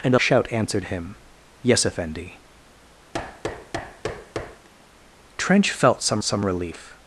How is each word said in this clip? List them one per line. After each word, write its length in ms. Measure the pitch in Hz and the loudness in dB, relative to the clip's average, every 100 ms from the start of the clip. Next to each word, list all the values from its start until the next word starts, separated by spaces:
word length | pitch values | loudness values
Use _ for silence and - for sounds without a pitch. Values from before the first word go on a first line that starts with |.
and 120 | 139 | 4
a 40 | 123 | 4
shout 280 | - 127 - | 4 2 2
answered 340 | 113 104 104 95 | -2 -2 -2 -4
him, 300 | 92 87 - - - - - | -8 -8 -14 -20 -20 -20 -4
"Yes, 200 | 120 113 | 2 2
Effendi." 580 | - - 82 78 87 - - - - - - - - - - - - - - - - - - - - - - - - - - - - - - - | 2 -2 -8 -8 -12 -18 -20 -20 -20 -20 -20 -20 -14 -12 -12 -12 -12 -12 -10 -10 -10 -14 -12 -12 -12 -12 -12 -18 -20 -20 -20 -20 -20 -20 -18 -6
Trench 360 | - 196 196 | 4 4 4
felt 280 | - 131 - | 4 4 4
some 240 | - 107 | 0 0
some 260 | - 104 | 0 0
relief. 520 | 101 90 85 - - - | 0 0 -4 -10 -18 -20